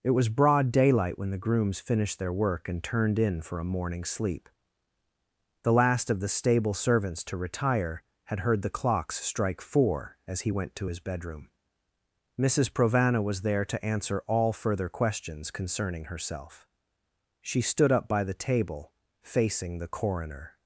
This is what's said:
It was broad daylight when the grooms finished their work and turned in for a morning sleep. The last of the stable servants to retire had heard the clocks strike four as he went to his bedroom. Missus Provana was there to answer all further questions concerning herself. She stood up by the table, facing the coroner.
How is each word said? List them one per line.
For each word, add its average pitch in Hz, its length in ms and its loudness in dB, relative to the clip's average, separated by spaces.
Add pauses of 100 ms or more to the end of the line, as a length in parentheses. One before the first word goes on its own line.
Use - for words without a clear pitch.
It 123 80 2
was 120 180 4
broad 143 420 4
daylight 123 480 4
when 98 100 -2
the 98 80 -2
grooms 104 420 2
finished 107 380 0
their 90 160 -2
work 92 340 0
and 87 160 -4
turned 110 360 0
in 98 240 2
for 87 160 -6
a 82 60 -4
morning 87 380 -4
sleep. - 460 -4 (1120)
The 117 100 4
last 123 360 4
of 101 120 0
the 98 80 -2
stable 117 440 2
servants 98 520 0
to - 120 -6
retire 90 640 -2 (240)
had 104 140 -6
heard 104 240 0
the 104 80 -2
clocks 107 460 -2
strike - 440 -2
four 87 560 0 (100)
as 95 160 -6
he 107 100 -2
went 95 260 -4
to 98 100 -6
his 87 140 -6
bedroom. 85 500 -8 (880)
Missus 131 320 2
Provana 123 540 2
was 101 180 -2
there 101 240 0
to - 180 -6
answer 104 440 -2
all 113 260 2
further 95 360 -2
questions 82 600 -4
concerning 90 560 -6
herself. - 640 -10 (720)
She - 220 -2
stood 143 280 4
up 120 160 2
by 104 160 2
the 95 120 -4
table, 87 580 -2 (300)
facing 92 560 -2
the 82 80 -6
coroner. 82 680 -4 (120)